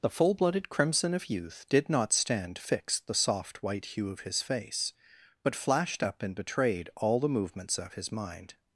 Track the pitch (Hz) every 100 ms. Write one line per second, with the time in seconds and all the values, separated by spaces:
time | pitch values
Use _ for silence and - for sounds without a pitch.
0 | 117 - 170 202 175 190 - - 147 156
1 | 170 180 - 101 85 - - 139 147 147
2 | 107 - - 113 90 90 - 127 - -
3 | - 107 - 101 90 - 98 101 - -
4 | 101 95 98 - - 127 - - - _
5 | _ - - _ - - - 131 - -
6 | 101 - 98 92 - - 127 90 82 -
7 | 110 120 147 123 95 95 90 - 92 -
8 | 92 110 98 85 87 - _